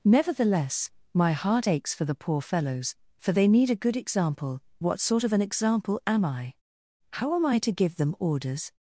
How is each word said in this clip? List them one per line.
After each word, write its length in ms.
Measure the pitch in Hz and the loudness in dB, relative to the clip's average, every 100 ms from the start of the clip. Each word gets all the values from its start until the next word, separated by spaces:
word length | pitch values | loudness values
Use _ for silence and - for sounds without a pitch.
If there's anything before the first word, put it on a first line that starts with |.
Nevertheless 840 | 208 247 320 269 220 185 135 - - - _ | 6 4 4 0 2 2 0 -6 -8 -14 _
my 200 | 175 170 | 0 2
heart 360 | 147 190 233 220 | 0 0 0 0
aches 260 | 151 - | -2 -4
for 120 | - | -4
the 100 | 147 | -4
poor 240 | 147 - 151 | -4 -2 -4
fellows, 560 | - 175 143 127 127 - _ _ | -2 -2 -2 -4 -8 -12 _ _
for 160 | - | -2
they 140 | 185 202 | 2 4
need 240 | 226 254 | 4 4
a 120 | 208 | 0
good 140 | 240 240 | -2 -2
example, 640 | - 202 165 147 139 131 - - | -4 -2 0 -2 -6 -8 -12 -4
what 220 | 170 - | -4 -2
sort 220 | - 233 | 0 0
of 120 | 233 | 2
an 80 | 208 | 0
example 580 | 202 - 220 226 - 208 - | 0 -2 0 0 -2 -4 0
am 180 | 220 | 0
I? 300 | 170 127 127 - _ _ _ _ _ | 0 -4 -8 -12 _ _ _ _ _
How 240 | - 262 349 | -6 -2 0
am 80 | |
I 140 | 320 233 | 2 2
to 120 | 233 | 0
give 240 | 180 180 - | 0 0 2
them 200 | 147 175 | -2 0
orders? 540 | 175 143 135 139 - _ _ | -2 -2 -4 -6 -10 _ _